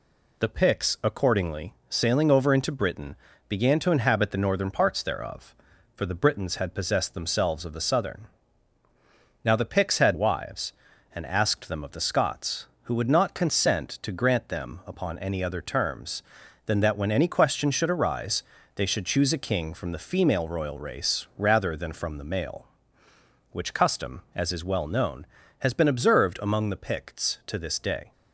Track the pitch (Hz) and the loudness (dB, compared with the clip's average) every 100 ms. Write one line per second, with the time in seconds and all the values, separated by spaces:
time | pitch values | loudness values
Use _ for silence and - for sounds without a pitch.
0 | _ _ _ _ 113 - 185 110 - - | _ _ _ _ -2 4 4 4 -2 0
1 | 110 - 135 104 85 76 85 _ _ - | -2 2 4 4 2 -4 -8 _ _ 0
2 | 117 131 156 135 139 135 143 139 95 80 | 2 4 6 6 6 2 2 0 0 0
3 | 71 - - - _ 101 127 151 180 156 | -10 -12 -20 -20 _ 0 4 4 4 2
4 | 120 107 104 98 98 95 95 - - - | 4 2 2 2 0 0 -2 2 0 0
5 | - 57 55 - - _ _ _ _ - | -6 -6 -8 -10 -18 _ _ _ _ -6
6 | 95 87 147 120 92 - 90 - 90 98 | -4 2 2 2 -6 -4 -4 -4 0 0
7 | - 90 80 - 90 78 85 78 - 127 | -2 -6 -4 0 0 -2 -6 -6 0 0
8 | 90 - 110 _ _ _ _ _ _ _ | -2 -10 -20 _ _ _ _ _ _ _
9 | _ _ _ _ 113 110 117 202 196 - | _ _ _ _ 2 2 4 2 2 4
10 | 117 82 107 76 - - - _ _ _ | 4 4 0 0 -6 -10 -12 _ _ _
11 | _ 87 69 95 107 - - 78 73 85 | _ -10 -2 0 0 -2 -6 -8 -6 -6
12 | - 139 92 - - - - _ - 117 | -2 0 -2 -4 -8 -10 -12 _ -4 -2
13 | 120 156 185 - 165 - - 90 67 - | 2 2 2 -2 -2 2 2 0 -4 -10
14 | - 90 127 123 - 82 64 90 - - | -10 -2 2 2 -2 -6 -6 -12 -14 -10
15 | 87 82 95 95 90 87 - 135 90 60 | -8 -6 -4 -2 -2 -4 -4 -2 -2 -4
16 | - - _ - - _ - 104 104 101 | -10 -12 _ -20 -20 _ -2 2 2 2
17 | 101 110 175 - 147 - 147 135 165 175 | 0 2 2 4 2 2 -2 0 -2 0
18 | 95 65 95 - - - _ - 98 - | -2 -2 -4 -6 -8 -20 _ -4 -2 -2
19 | 90 135 139 151 - 95 80 80 90 82 | 0 2 2 0 -2 -2 -2 -6 -6 -6
20 | - 185 175 92 82 85 73 71 71 64 | -4 2 4 2 0 -4 -4 -6 -10 -6
21 | - - - - 104 110 95 78 82 80 | -4 -4 -8 0 4 4 4 -4 -6 -6
22 | 82 73 73 92 80 - - _ _ _ | -6 -6 -4 -4 -4 -10 -16 _ _ _
23 | _ _ _ _ _ 92 - - 175 - | _ _ _ _ _ -8 -6 0 0 0
24 | 65 64 _ - 87 87 87 92 76 113 | -8 -12 _ -6 -4 -4 -2 -4 -2 -2
25 | 101 65 - - - _ 131 123 151 123 | -2 -4 -18 -20 -20 _ -4 2 2 4
26 | 180 196 95 - 104 107 107 95 - 82 | 4 4 4 0 -2 0 0 -4 -6 -6
27 | - - - - - 95 80 - 101 80 | -6 -8 -6 -6 -8 -6 -6 -4 -4 -4
28 | - _ _ | -6 _ _